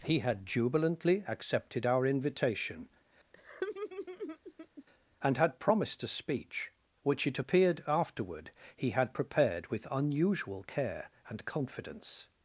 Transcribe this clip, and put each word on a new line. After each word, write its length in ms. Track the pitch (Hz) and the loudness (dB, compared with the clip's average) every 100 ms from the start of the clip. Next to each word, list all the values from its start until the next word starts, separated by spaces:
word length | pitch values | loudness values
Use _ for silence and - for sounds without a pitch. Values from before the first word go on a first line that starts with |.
He 160 | - 156 | 2 2
had 280 | 123 104 95 | 2 -2 -2
jubilantly 760 | 120 120 - 160 165 170 190 190 | 0 2 4 2 2 2 2 0
accepted 580 | 110 - 120 - 123 | -6 -2 -2 0 -2
our 220 | 120 127 131 | 2 4 4
invitation, 840 | 139 143 143 135 104 - - - _ _ _ _ - - - 392 392 415 370 359 359 330 320 359 - 320 - - _ _ _ | 2 0 0 0 0 -6 -8 -14 _ _ _ _ -20 -20 -6 -6 -6 -10 -10 -12 -10 -10 -12 -18 -20 -20 -20 -20 _ _ _
and 160 | 139 131 | 0 2
had 220 | 160 - | 2 2
promised 440 | - 214 151 - | 2 4 2 -4
a 40 | 113 | -8
speech, 640 | - - 135 - - - _ _ _ | -6 -2 -4 -4 -10 -10 _ _ _
which 240 | 139 147 147 | 0 2 0
it 140 | 131 | -2
appeared 440 | - 180 185 160 - | 4 6 6 4 0
afterward 640 | 156 165 - 95 78 80 - - - | 2 0 -4 -6 -6 -12 -20 -20 -4
he 140 | 127 | 0
had 260 | 117 127 | 2 0
prepared 540 | - 131 - 127 85 - | -2 0 4 4 2 -4
with 200 | 110 - | -6 -2
unusual 720 | 131 147 143 185 190 - 98 | 0 0 2 2 2 -4 -8
care 480 | - - 120 80 - _ - | -6 -2 -2 -4 -10 _ -12
and 160 | 110 | -10
confidence. 840 | - 156 131 - - 73 - - - _ | -4 -4 -4 -6 -10 -12 -12 -14 -16 _